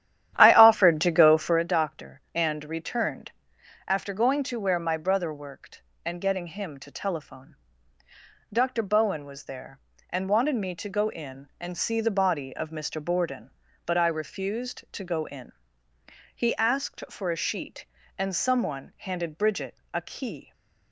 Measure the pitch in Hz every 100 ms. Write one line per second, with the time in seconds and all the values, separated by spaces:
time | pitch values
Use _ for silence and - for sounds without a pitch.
0 | _ _ _ - 226 - 226 214 180 156
1 | 175 160 156 156 - 165 170 175 156 -
2 | 139 139 _ 170 160 151 151 160 - -
3 | 175 131 - _ _ _ - - - 190
4 | - 190 240 285 262 240 196 180 165 160
5 | 170 190 170 147 143 135 - - _ _
6 | 170 175 190 190 170 180 185 139 - -
7 | 202 165 - 131 156 - _ _ _ _
8 | _ - - _ _ 214 262 - 196 214
9 | 220 156 143 139 - 131 127 135 _ _
10 | _ 185 190 208 285 247 190 180 202 202
11 | 214 - 143 131 143 _ 175 180 - 226
12 | 220 196 190 151 131 - 156 160 151 156
13 | 151 180 175 127 120 _ _ _ - 175
14 | 170 156 151 - 190 220 254 - - -
15 | 175 165 156 139 120 _ _ _ _ _
16 | - - - _ 233 - 226 269 - -
17 | - - 185 165 - 196 - - - _
18 | _ - 196 180 - 254 185 135 143 _
19 | - 180 165 151 214 196 127 _ _ 170
20 | - - 247 151 - _ _ _ _